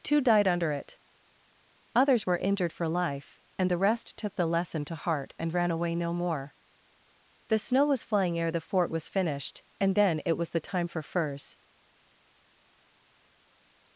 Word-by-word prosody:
Two 295 0 +4
died 220 -6 +5
under 175 -3 +2
it; 145 -1 -7 0.9
others 250 -4 +4
were 180 -1 +2
injured 190 -3 0
for 170 - -3
life; 160 -4 -3 0.2
and 185 -1 +3
the 180 - +1
rest 215 +5 +1
took 210 -3 -5
the 175 - +2
lesson 165 -2 -1
to 165 - -5
heart 155 -3 -3
and 165 0 -3
ran 175 -1 +1
away 170 0 -1
no 170 0 -1
more. 165 -5 -3 0.9
The 220 -1 +3
snow 265 +6 +3
was 280 -5 +1
flying 185 -5 +1
ere 165 0 0
the 170 0 -2
fort 180 0 0
was 165 -1 -2
finished, 155 -8 -2 0.2
and 195 -1 +3
then 190 -7 +4
it 165 -2 +2
was 170 -1 -3
the 165 - 0
time 175 +1 -2
for 160 -2 -5
furs. 145 -3 -3
175 Hz, 170 wpm, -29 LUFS, 165-195 Hz, 0.9 s, died